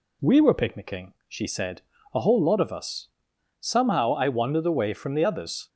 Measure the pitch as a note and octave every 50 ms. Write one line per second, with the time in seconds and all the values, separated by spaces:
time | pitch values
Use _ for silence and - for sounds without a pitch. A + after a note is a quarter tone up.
0 | _ _ _ _ C3+ D3 B3 D4 D4+ C4+ E3+ - A#2+ G#2+ - G#2+ - - G2 F2+
1 | F#2 - _ _ _ _ - - G#2+ - - - G2 F#2 F2 - _ _ _ _
2 | _ _ - B2 A2+ F3+ B3 A3+ D3+ D#3+ G#3 G#3 D#3 G2+ F#2 F2 - - - -
3 | - _ _ _ _ _ _ _ _ _ _ _ - - - A#3 C4 B3 F3+ C#3+
4 | A#2 A#2 C#3+ D3 C3+ C#3 B2 A#2 A#2 C3 D3 D#3+ D#3+ F3 E3 C3+ G#2+ G#2 G#2 -
5 | - C#3 C#3 D3+ E3 G#3+ F3+ F#2+ E2+ - - - - _ _